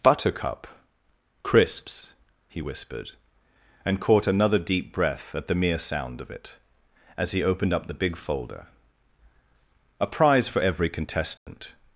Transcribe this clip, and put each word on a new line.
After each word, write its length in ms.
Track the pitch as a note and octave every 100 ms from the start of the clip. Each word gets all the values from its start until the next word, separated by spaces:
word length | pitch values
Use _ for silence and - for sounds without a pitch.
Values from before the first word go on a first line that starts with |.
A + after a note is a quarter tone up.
'Buttercup 600 | C3 D3 G2+ - C2+ - - - _ _ _ _ _ _
Crisps!' 720 | - A3+ F3+ - - - - - _ _ _
he 140 | E2+
whispered, 540 | C#2+ B1+ - A#1 G#1+ - _ _ _ _ _ _
and 140 | G2 F#2+
caught 300 | - G#2+ G2+
another 300 | G2 G#2+ G2+
deep 340 | E2+ F#2 -
breath 420 | - D#2+ C#2 -
at 120 | D2+ D2+
the 80 |
mere 240 | F2 F2+ E2
sound 420 | - D2 C2 A#1+
of 100 | -
it, 240 | - - - _ _ _ _ _ -
as 160 | F2+
he 100 | F#2+
opened 300 | F2 F2+ G2
up 140 | E2+ -
the 60 |
big 220 | D#2+ F#2
folder. 520 | E2 - C#2 B1 G1+ - _ _ _ _ _ - _ _ _ _ _ _ _
'A 80 | G2+
Prize 400 | - D#3 C3+ A2+
for 140 | -
Every 300 | F#2+ E2+ E2
Contestant!' 840 | - D#2 E2 D#2+ - - - - - _